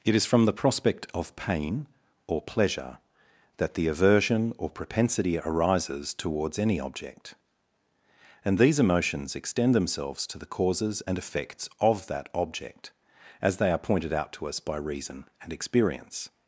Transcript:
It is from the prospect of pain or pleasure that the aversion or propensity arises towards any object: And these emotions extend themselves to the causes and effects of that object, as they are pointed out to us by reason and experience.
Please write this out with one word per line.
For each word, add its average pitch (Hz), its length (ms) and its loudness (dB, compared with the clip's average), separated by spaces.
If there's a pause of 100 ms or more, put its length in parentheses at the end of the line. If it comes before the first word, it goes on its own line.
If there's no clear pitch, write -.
It 107 120 4
is 110 100 4
from 117 200 6
the 107 80 2
prospect - 600 0
of 85 220 -6
pain 92 500 -2 (400)
or 80 160 -4
pleasure - 560 -2 (600)
that - 180 -2
the 82 120 2
aversion 101 720 4
or - 100 -6
propensity 95 720 0
arises 80 800 0
towards 78 420 -4
any 107 220 0
object: 67 560 -12 (1080)
And 98 140 2
these 143 220 6
emotions 87 560 2
extend 120 400 0
themselves 82 500 -2
to - 140 -14
the - 100 -14
causes 101 560 -2
and 98 140 -2
effects - 500 -8 (120)
of 107 260 2
that 73 260 -8
object, - 600 -8 (480)
as 95 160 0
they 92 160 2
are 80 120 -2
pointed 82 280 0
out 76 220 -4
to 78 120 -8
us 73 140 -8
by 76 160 -6
reason 71 480 -8 (160)
and - 100 -14
experience. - 800 -2 (180)